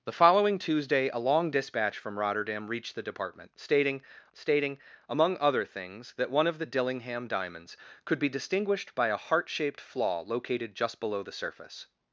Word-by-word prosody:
The -, -, -8 dB
following 200 Hz, +4 st, +8 dB
Tuesday 145 Hz, -6 st, +2 dB
a 120 Hz, -, -4 dB
long 155 Hz, +7 st, +3 dB
dispatch 135 Hz, -7 st, 0 dB
from 105 Hz, -1 st, -9 dB
Rotterdam 105 Hz, +1 st, -1 dB
reached 120 Hz, +2 st, -6 dB
the -, -, -6 dB
department, -, -, -8 dB
stating 140 Hz, -1 st, +2 dB, 0.3 s
stating, 145 Hz, -1 st, +1 dB, 0.3 s
among 160 Hz, +4 st, +3 dB
other 145 Hz, -1 st, +3 dB
things, 100 Hz, +5 st, -11 dB
that 125 Hz, -, 0 dB
one 150 Hz, +4 st, +4 dB
of 170 Hz, -2 st, 0 dB
the 165 Hz, -, -4 dB
Dillingham 125 Hz, -2 st, -3 dB
diamonds 85 Hz, -4 st, -5 dB, 0.3 s
could -, -, 0 dB
be 145 Hz, -, +3 dB
distinguished 195 Hz, +9 st, -1 dB
by 120 Hz, -3 st, +3 dB
a 105 Hz, -, +1 dB
heart 160 Hz, +10 st, +1 dB
shaped 145 Hz, -2 st, -2 dB
flaw 85 Hz, -2 st, -2 dB
located 115 Hz, +2 st, -4 dB
just 115 Hz, +3 st, -2 dB
below 100 Hz, -1 st, -3 dB
the 100 Hz, -, -10 dB
surface. -, -, -9 dB
130 Hz, 175 wpm, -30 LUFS, 110-150 Hz, 0.3 s, following